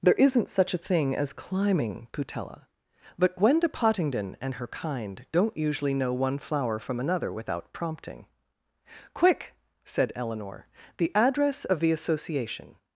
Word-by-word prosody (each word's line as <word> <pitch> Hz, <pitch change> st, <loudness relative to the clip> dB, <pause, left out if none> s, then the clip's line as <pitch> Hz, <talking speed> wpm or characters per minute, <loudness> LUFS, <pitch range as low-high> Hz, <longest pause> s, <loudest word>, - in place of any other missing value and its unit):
There -, -, +7 dB
isn't 265 Hz, -, +5 dB
such 185 Hz, -1 st, +2 dB
a 180 Hz, -, 0 dB
thing 160 Hz, -6 st, +1 dB
as 145 Hz, -1 st, -1 dB
climbing 180 Hz, -, -1 dB
putella, 140 Hz, -3 st, -7 dB, 0.5 s
but 185 Hz, 0 st, +3 dB
Gwenda 285 Hz, -, +5 dB
Pottingdon 155 Hz, -, 0 dB
and 135 Hz, 0 st, -4 dB
her 120 Hz, -1 st, -7 dB
kind 125 Hz, -, -6 dB
don't 200 Hz, +7 st, +2 dB
usually 150 Hz, -2 st, 0 dB
know 130 Hz, -2 st, 0 dB
one 130 Hz, +2 st, 0 dB
flower 130 Hz, -8 st, -2 dB
from 120 Hz, +2 st, -5 dB
another 170 Hz, +7 st, -1 dB
without 85 Hz, -6 st, -6 dB
prompting." 160 Hz, -2 st, -7 dB, 0.9 s
"Quick," 365 Hz, +1 st, +3 dB, 0.3 s
said -, -, 0 dB
Elinor, 110 Hz, -5 st, -6 dB, 0.3 s
"the 170 Hz, 0 st, +1 dB
address 275 Hz, +6 st, +3 dB
of 185 Hz, -4 st, +1 dB
the 165 Hz, 0 st, +4 dB
Association." 155 Hz, -6 st, -2 dB
155 Hz, 145 wpm, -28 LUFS, 125-190 Hz, 0.9 s, There